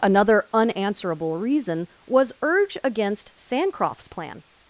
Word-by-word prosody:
Another 205 +2 +5
unanswerable 195 -7 0
reason 185 - -1 0.2
was 260 0 +3
urge 380 +8 +2
against 215 -5 -2
Sancroft's 345 +10 -1
plan. - - -12
220 Hz, 100 wpm, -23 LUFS, 195-265 Hz, 0.2 s, Another